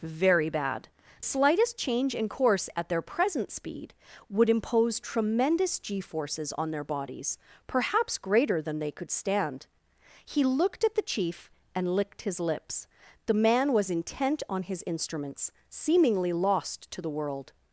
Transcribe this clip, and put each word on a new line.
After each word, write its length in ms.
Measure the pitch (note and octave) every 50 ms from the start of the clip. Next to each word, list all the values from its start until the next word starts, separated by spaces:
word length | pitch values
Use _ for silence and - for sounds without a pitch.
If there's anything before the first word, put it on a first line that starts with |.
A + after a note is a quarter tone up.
Very 480 | D#3+ E3 D#3+ D#3 F#3 F#3 F3+ E3+ D3+ D#3+
bad. 380 | D#3 D3+ C#3+ C3+ A#2+ A2 - - _ _ _ - - _
Slightest 580 | - - - C4+ C4+ C#4+ E4+ F4+ A#4 A#4+ -
change 380 | - - C#4 A#3 A#3+ C4+ C4+ B3
in 140 | A3+ A3 G3+
course 400 | - - C4 A#3+ G3+ F#3 - - -
at 140 | - E3+ _
their 120 | F3 E3
present 500 | - - - - F4+ G4 - C4+ G3+ -
speed 420 | - - - D#3+ D#3+ - - - - _ _ - - - - _
would 200 | G3 G3+ A#3 G#3
impose 500 | A3+ A3+ - - A#3+ A3+ A3+ A#3 A3 -
tremendous 800 | - - - A#3 G#3+ G#3+ A3 A#3 B3+ D4 E4 E4 F#4+ F4 -
g 240 | - - - G3+ G3
forces 520 | F#3 - - D#3 D3 D3 - - D3+ C#3+ -
on 180 | - D#3+ D#3
their 120 | D#3 D3+ C#3+
bodies, 540 | - D3+ C#3+ C#3 C3+ C3 - - - - _ _ - - - _
perhaps 500 | - - B3+ A#3+ - - A4 A#4+ - -
greater 440 | - - F#3+ G3 A3+ C#4+ A#3 F#3+ D#3+
than 180 | D3+ D#3+ D3+ D3+
they 120 | D3+ D3+
could 200 | - - E3+ -
stand. 560 | - - - G3 G3 G#3 F3 D3 C3 C3+ - _ _ _ _ _ _ _ _ - - - _
He 180 | - - D4 C4+
looked 400 | C4 C4 C4+ F4 G4 - - -
at 120 | A4 -
the 60 | -
Chief 500 | G4+ - - A3+ F3+ E3 F3 - - - _ _ _ _ _
and 200 | F#3 F3+ F3+ F3+
licked 260 | F#3+ G3+ G3 - -
his 180 | - G#3 F3 -
lips. 480 | E3+ E3 D#3 - _ - - - - _ _ _ - - - _ _
The 100 | - G#3+
man 380 | G#3+ A3 A3 A#3 B3 C4+ D4 C4
was 160 | G#3+ G3 F#3
intent 520 | F3 E3+ E3+ - - - C#4 C4 D4+ - - -
on 140 | F#3+ F#3 F3+
his 200 | - G3 F3 -
instruments, 640 | F#3 E3 D#3+ - - E3 D3 C#3+ C#3 C#3 - - - _ _ _ _
seemingly 640 | - - - D4+ E4 F4+ E4 B3 G#3+ F#3 F3+ F3+ F3
lost 560 | E3+ F3+ G3 G3+ F3 - - - - - _
to 100 | - -
the 100 | E3 D#3+
world. 420 | D3 D3+ D3+ D3 C#3 C#3 C3 - _ _ _ _